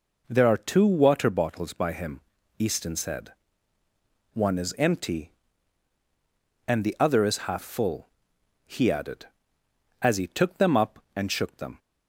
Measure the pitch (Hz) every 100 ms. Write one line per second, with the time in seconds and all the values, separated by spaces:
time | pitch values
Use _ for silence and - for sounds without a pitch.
0 | _ _ _ 123 123 107 - 185 208 175
1 | 139 143 123 90 80 - 85 - 87 82
2 | 85 69 _ _ _ _ 107 - 87 80
3 | - 67 55 _ _ _ _ _ _ _
4 | _ _ _ 113 101 92 90 - 156 175
5 | - 80 73 _ _ _ _ _ _ _
6 | _ _ _ _ _ _ - 117 104 -
7 | 151 123 104 - - 90 - - 101 73
8 | - _ _ _ _ _ _ - 117 76
9 | 71 - - _ _ _ _ _ _ _
10 | 127 101 90 - 180 _ 190 123 107 -
11 | _ - 101 - 98 _ 67 60 _ _